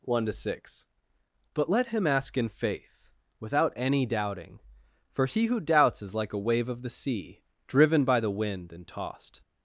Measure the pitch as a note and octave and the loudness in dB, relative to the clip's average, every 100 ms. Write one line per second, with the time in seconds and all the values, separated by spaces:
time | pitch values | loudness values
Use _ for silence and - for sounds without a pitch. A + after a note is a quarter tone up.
0 | - A#2+ A2 - G#2 F2 - - - _ | 0 0 0 -2 -6 -6 -10 -20 -20 _
1 | _ _ _ _ _ - D3 G#3+ A#3+ A3 | _ _ _ _ _ -2 2 2 0 0
2 | F3 C3+ - C3 A#2 - A2 E2+ _ - | 2 2 0 -2 -2 -2 -2 -2 _ -20
3 | - _ _ _ G#2+ C#3 D#3+ - B2+ C#3 | -20 _ _ _ -4 0 0 0 0 0
4 | A#2+ A2 G#2 F#2+ E2 - - - _ _ | 0 -2 -2 -6 -12 -18 -20 -20 _ _
5 | _ - C3 G#3+ A3+ A#3 D#3 D#3 C3+ - | _ -2 0 2 0 0 4 6 6 2
6 | G2+ G#2+ G#2+ G#2 G#2 A#2 A#2+ A#2+ B2 - | -6 -4 -4 -2 0 0 0 -6 -8 -6
7 | - A2+ D#2 G2+ _ _ _ C3 D3+ D#3 | -4 -4 -6 -18 _ _ _ 4 6 6
8 | C3 B2 A2 G2+ G#2+ F#2+ F2 E2+ E2+ - | 4 2 2 -2 -2 -4 -10 -14 -12 -8
9 | F2+ - - - _ _ | -8 -10 -18 -20 _ _